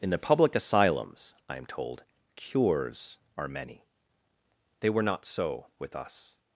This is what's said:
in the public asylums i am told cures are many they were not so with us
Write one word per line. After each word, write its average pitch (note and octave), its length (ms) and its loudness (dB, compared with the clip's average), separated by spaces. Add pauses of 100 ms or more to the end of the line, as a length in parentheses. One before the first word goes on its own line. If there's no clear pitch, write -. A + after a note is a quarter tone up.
in G2 80 -2
the F2 80 2
public D3+ 380 4
asylums C#2+ 800 2 (120)
i C2 100 -8
am B1 100 -12
told B1 380 -8 (300)
cures D2 840 0 (180)
are D2 100 -4
many C#2 380 -10 (920)
they G#2+ 100 4
were G#2+ 140 2
not G2+ 220 0
so D2+ 420 -4 (100)
with - 180 -10
us - 440 -12 (160)